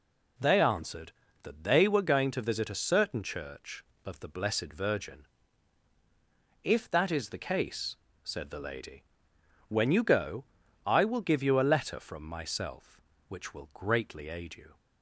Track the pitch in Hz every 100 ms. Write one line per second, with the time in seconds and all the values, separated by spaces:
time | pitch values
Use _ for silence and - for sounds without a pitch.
0 | _ _ _ _ 139 196 147 90 82 82
1 | 82 _ _ _ - 76 85 139 208 202
2 | 170 139 135 127 113 107 107 101 - 190
3 | 208 110 - 90 71 71 - - _ _
4 | - 90 80 90 101 - 76 76 101 104
5 | - 73 71 _ _ _ _ _ _ _
6 | _ _ _ _ _ _ 160 226 - 170
7 | 190 156 113 - - 185 78 - - -
8 | _ _ - - 73 73 71 67 - 71
9 | _ _ _ _ _ _ _ 107 120 190
10 | 226 123 71 95 - _ _ _ 101 123
11 | 214 240 180 147 135 135 139 151 - -
12 | - 80 78 82 82 - 87 64 - _
13 | _ _ _ 95 - 76 67 - 95 117
14 | 110 78 76 85 85 - 80 _ _ _